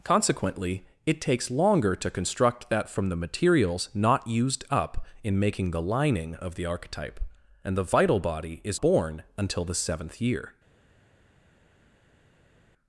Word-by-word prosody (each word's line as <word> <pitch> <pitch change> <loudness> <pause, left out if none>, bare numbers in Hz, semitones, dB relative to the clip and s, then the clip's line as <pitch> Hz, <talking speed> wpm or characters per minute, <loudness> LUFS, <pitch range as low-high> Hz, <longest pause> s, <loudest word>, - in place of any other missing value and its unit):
Consequently 90 0 +1 0.2
it 160 0 +1
takes 125 -4 +1
longer 155 - +4
to - - -4
construct 120 +6 +1
that 110 -2 +1
from 100 -3 -2
the 90 - -3
materials 90 - +2
not 110 +2 +3
used 120 +3 0
up - - -1 0.2
in 95 -1 0
making 100 -3 0
the 85 0 -2
lining 105 - 0
of 90 +1 -9
the 90 +1 -6
archetype, 85 +1 -8 0.4
and 95 -1 -3
the 95 - +1
vital 90 - +4
body 80 -1 -5
is - - -3
born 80 0 +2
until 95 -3 -2
the 90 - -5
seventh 80 +4 -3
year. 120 +1 -2
100 Hz, 140 wpm, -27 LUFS, 85-120 Hz, 0.4 s, longer